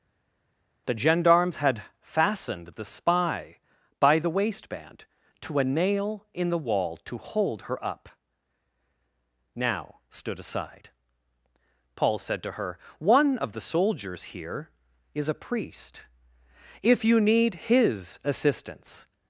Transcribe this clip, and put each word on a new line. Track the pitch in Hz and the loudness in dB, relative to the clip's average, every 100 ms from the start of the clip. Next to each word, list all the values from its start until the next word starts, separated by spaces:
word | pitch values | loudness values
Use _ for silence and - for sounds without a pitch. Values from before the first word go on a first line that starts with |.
| _ _ _ _ _ _ _ _ - | _ _ _ _ _ _ _ _ -4
The | 117 | 0
gendarmes | 139 170 170 170 180 - | 2 4 6 6 4 0
had | 143 113 - _ | 0 0 -10 _
fastened | _ - 170 214 - 87 85 | _ 0 0 0 -6 -8 -10
the | 98 107 | -12 -12
spy | - - 180 175 101 78 - _ _ _ _ | -2 0 2 0 -4 -8 -20 _ _ _ _
by | 143 160 | 4 4
the | 165 | 2
waistband | 175 214 190 - 85 78 - - _ _ _ | 0 -2 -4 -10 -12 -12 -20 -20 _ _ _
to | - 143 | -4 0
a | |
nail | 131 143 190 202 208 214 _ | 0 2 0 0 -2 -6 _
in | 175 175 | -4 -2
the | 170 | -2
wall, | 131 101 87 82 | 0 0 0 -6
to | - 117 | -10 -10
hold | - 214 185 107 | -6 -2 -2 -4
her | - 123 | -6 -6
up. | 107 85 - _ _ _ _ _ _ _ _ _ _ _ _ _ _ | -6 -8 -14 _ _ _ _ _ _ _ _ _ _ _ _ _ _
now | 120 123 95 - - _ | -4 -2 -2 -8 -20 _
stood | - - 90 | -12 -10 -8
aside. | - 101 80 - - _ _ _ _ _ _ _ _ _ _ | -6 -6 -6 -14 -20 _ _ _ _ _ _ _ _ _ _
Paul | - 120 107 | 0 0 0
said | - 101 | -4 -6
to | 101 | -4
her: | 95 95 87 - - | -6 -8 -8 -18 -4
"One | 160 254 294 262 | 4 4 4 0
of | 123 | -4
the | 107 | -6
soldiers | - 165 202 165 95 90 - 92 | -4 0 0 -2 -8 -10 -10 -10
here | 80 110 160 _ _ _ _ 147 | -8 -10 -12 _ _ _ _ -6
is | 143 | -4
a | 151 | -6
priest. | - 240 98 - - - - _ _ _ _ _ - - | -6 -6 -6 -12 -18 -20 -20 _ _ _ _ _ -20 -2
If | 208 247 | 2 4
you | 220 233 | 6 6
need | 208 226 233 175 - | 6 4 2 -2 2
his | 254 208 104 90 - | 4 4 0 -8 -6
assistance. | 143 135 147 - - 80 - - - _ | -4 2 0 0 -10 -14 -16 -18 -18 _